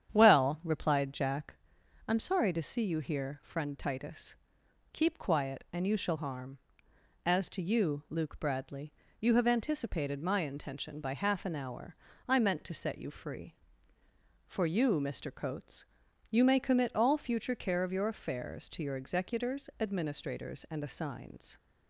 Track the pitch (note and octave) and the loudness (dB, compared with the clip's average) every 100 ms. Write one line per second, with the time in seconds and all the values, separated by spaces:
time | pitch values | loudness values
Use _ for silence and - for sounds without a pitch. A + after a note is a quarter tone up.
0 | _ G#3 A3 D3 C3 D3+ E3 D#3 - C#3+ | _ 8 10 10 6 0 -2 0 4 2
1 | C#3 - C3+ C#3+ - - _ _ _ - | 2 0 -2 -2 -8 -20 _ _ _ -14
2 | - A3 - F#4 G#3+ E3 - - G#3+ D#3+ | -2 -2 2 2 2 2 -2 -2 0 0
3 | C#3+ D3 C3+ D3 - E3+ D3 C#3+ D3+ C3 | 0 -2 -2 -8 -6 -4 -4 -4 -4 -4
4 | - D#3+ - - _ _ _ _ _ - | -6 -10 -12 -14 _ _ _ _ _ 0
5 | D#4+ - - D#3 C3+ C3+ - F3 F#3+ G#3+ | 0 0 2 2 2 -6 -6 -2 0 0
6 | - D#3+ D3 B2+ C3 C3+ _ _ _ _ | 0 -2 -2 -6 -8 -14 _ _ _ _
7 | _ _ E3+ F3+ F#3 - E3+ A#3 F3 D3 | _ _ 2 2 0 -4 0 2 2 0
8 | _ D#3+ D#3 - D3 C3+ - C#3 D3+ _ | _ -2 -2 -2 -2 -2 -4 -10 -10 _
9 | _ _ A3+ A#3 A#3 A#3+ - D4+ G#3 E3 | _ _ 4 4 4 2 0 -2 -2 -2
10 | C#3+ C#3 E3+ G3+ D3+ C#3 - C3 - D3+ | -2 -2 0 0 -2 -4 -8 -8 -8 -6
11 | C#3+ C3+ G3+ G3 F#3+ D3+ C3 A#2+ - - | -6 -2 0 0 -2 -4 -6 -8 -12 -16
12 | - - - C4 G#3+ F3+ - D#3+ D#3 - | -20 -18 0 2 4 0 -4 -4 -2 -4
13 | C#3+ - - C3+ E3+ _ _ _ _ _ | -10 -8 -8 -8 -10 _ _ _ _ _
14 | _ _ _ _ _ - E3+ F3+ C4 D#3+ | _ _ _ _ _ 0 2 4 4 2
15 | C#3 - D3 - C#3 D3 - - - _ | 0 -4 -8 -6 -6 -6 -8 -10 -10 _
16 | _ _ _ A3 B3+ C4 - B3+ B3 G3 | _ _ _ 4 4 4 4 2 2 2
17 | B3 D4+ - A#3 - B3 - F3+ F#3 F#3 | 2 2 0 -2 -2 -4 -2 0 0 -2
18 | G#3+ G#3+ - B2 - D#2 - - C#3+ C3+ | -2 -4 -6 -4 -6 -8 -8 -6 -4 -4
19 | C3+ F3+ F#3 A#3 A#3+ C4+ - _ G#3+ G3 | -2 -4 -2 -4 -4 -4 -8 _ -2 0
20 | D#3 C#3+ C#3 B2+ B2+ B2+ - D#3 D3 - | -2 -4 -6 -6 -6 -6 -4 -6 -4 -4
21 | D3+ A#2+ - - - - _ _ | -4 -6 -12 -12 -12 -14 _ _